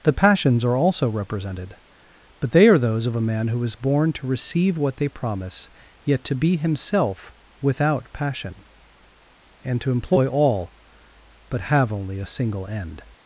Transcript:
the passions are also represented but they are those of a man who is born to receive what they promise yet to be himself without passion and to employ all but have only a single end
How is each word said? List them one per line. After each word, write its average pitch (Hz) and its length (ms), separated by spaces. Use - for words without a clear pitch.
the 151 100
passions 135 520
are 123 100
also 151 340
represented 98 640
but 117 120
they 185 160
are 196 120
those 113 260
of 120 100
a 117 60
man 110 280
who 120 140
is 120 120
born 147 380
to - 140
receive 170 500
what 143 200
they 143 100
promise 98 640
yet 139 220
to 139 100
be 165 220
himself 151 720
without 139 520
passion 135 500
and 123 180
to 131 100
employ 131 360
all 127 460
but 120 120
have 135 320
only 98 240
a 98 80
single 104 420
end 90 360